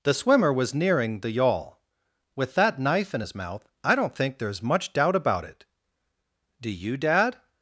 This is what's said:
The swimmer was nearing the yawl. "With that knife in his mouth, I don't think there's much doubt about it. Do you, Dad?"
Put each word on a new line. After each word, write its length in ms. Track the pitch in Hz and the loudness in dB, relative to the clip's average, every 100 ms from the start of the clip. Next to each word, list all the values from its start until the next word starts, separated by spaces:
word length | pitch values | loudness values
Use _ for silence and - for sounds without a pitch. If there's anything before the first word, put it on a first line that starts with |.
The 100 | - | 0
swimmer 380 | 139 240 277 165 | 0 4 4 4
was 220 | 131 123 | 2 0
nearing 460 | 143 185 165 113 107 | 0 2 2 0 -4
the 120 | 117 | -4
yawl. 500 | 113 127 92 - _ _ _ _ _ _ | 2 2 2 -6 _ _ _ _ _ _
"With 200 | - 131 | -6 -2
that 240 | - 214 139 | 2 2 2
knife 340 | 135 175 196 | 0 0 -2
in 80 | 127 | -6
his 160 | 101 101 | -8 -8
mouth, 320 | 87 101 _ _ | -10 -10 _ _
I 120 | 139 | 0
don't 200 | 254 180 | 0 0
think 220 | - 135 131 | -2 -4 -2
there's 240 | 107 95 | -6 -4
much 320 | 113 185 - | -2 -2 0
doubt 220 | 147 156 | 0 2
about 280 | 185 139 92 | 2 0 -2
it. 200 | 80 - _ _ _ _ _ _ _ _ _ _ | -4 -18 _ _ _ _ _ _ _ _ _ _
Do 80 | 110 | -8
you, 280 | 92 101 135 | -6 -6 -4
Dad?" 400 | 156 170 233 - _ _ | 0 2 0 -4 _ _